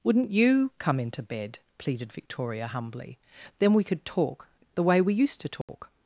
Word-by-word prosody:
"Wouldn't 235 -1 +3
you 260 +5 +5
come 145 -5 +1
into 115 -1 -5
bed?" 110 +1 -9 0.2
pleaded 125 -5 -5
Victoria 115 -2 -7
humbly. 120 +1 -9 0.4
"Then 205 +1 +6
we 215 - +5
could 190 -5 -4
talk, - - -3 0.3
the 175 - -1
way 180 +1 +5
we 195 +2 +3
used 275 +7 +2
to - - -5
talk." - - -13
155 Hz, 180 wpm, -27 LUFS, -, 0.4 s, Then